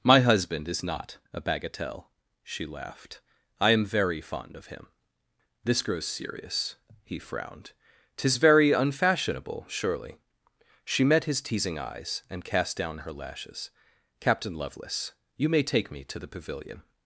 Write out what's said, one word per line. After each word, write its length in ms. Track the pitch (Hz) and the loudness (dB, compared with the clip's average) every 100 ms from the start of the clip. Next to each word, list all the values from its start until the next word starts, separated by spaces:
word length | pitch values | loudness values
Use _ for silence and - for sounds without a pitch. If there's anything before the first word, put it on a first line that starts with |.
"My 180 | 127 135 | 8 8
husband 460 | 123 107 87 80 78 | 8 4 2 -4 -4
is 140 | 87 | -4
not 380 | 90 78 - - _ | -4 -6 -8 -16 _
a 80 | 82 | -6
bagatelle!" 680 | 82 78 80 - 69 53 - _ _ _ | -4 -4 -4 -6 -8 -8 -14 _ _ _
she 220 | - - | -14 -8
laughed. 560 | 78 71 - - - - _ _ _ _ | -8 -8 -10 -14 -20 -20 _ _ _ _
"I 100 | 107 | 4
am 160 | 113 | 4
very 340 | 104 110 95 80 | 4 2 2 0
fond 360 | - 78 - | -6 -8 -8
of 120 | 82 - | -16 -14
him." 200 | - - _ _ _ _ _ _ _ | -16 -16 _ _ _ _ _ _ _
"This 200 | 117 120 | 0 0
grows 240 | - 85 - | 0 -4 -4
serious," 680 | - - - - - - - _ - | -8 -8 -10 -8 -6 -8 -12 _ -20
he 160 | _ 82 | _ -10
frowned. 540 | - 57 - - - _ _ _ _ - | -6 -8 -8 -14 -18 _ _ _ _ -2
"'Tis 200 | 135 131 | 0 6
very 340 | 156 151 147 | 8 8 8
unfashionable, 920 | 139 139 139 185 180 - 67 - - - | 4 2 2 0 2 -2 -4 -6 -10 -8
surely?" 500 | - 98 78 55 - _ _ _ _ _ _ | -4 -2 -2 -6 -14 _ _ _ _ _ _
She 200 | - - | -6 2
met 220 | 135 156 | 4 4
his 140 | 151 135 | 2 -4
teasing 380 | - 107 92 78 | -2 -2 0 -2
eyes 460 | 62 - - - _ | -6 -8 -8 -10 _
and 120 | 92 | -10
cast 320 | - 92 87 | 0 0 0
down 240 | - 85 78 | -2 -4 -6
her 140 | 82 | -10
lashes. 560 | 71 65 - - - - _ _ _ _ _ | -8 -10 -10 -12 -14 -14 _ _ _ _ _
"Captain 360 | 131 113 107 | 0 0 -2
Lovelace, 580 | 80 71 - - - - _ _ - | -6 -8 -8 -10 -8 -8 _ _ -4
you 100 | 151 | 2
may 140 | 160 | 2
take 300 | 139 123 98 | 2 0 0
me 120 | 71 | -10
to 120 | 67 85 | -10 -12
the 100 | 95 | -10
Pavilion." 540 | 90 80 69 - - _ _ | -10 -8 -8 -8 -14 _ _